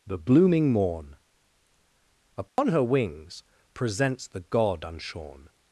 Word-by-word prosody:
The 95 -2 -7
blooming 155 - +5
morn 85 - -2 1.2
Upon - - -2
her - - +2
wings 115 - -2 0.3
presents 130 +3 -2
the 95 - -12
god 95 -3 -1
unshorn. 80 -1 -13
105 Hz, 105 wpm, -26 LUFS, 85-130 Hz, 1.2 s, blooming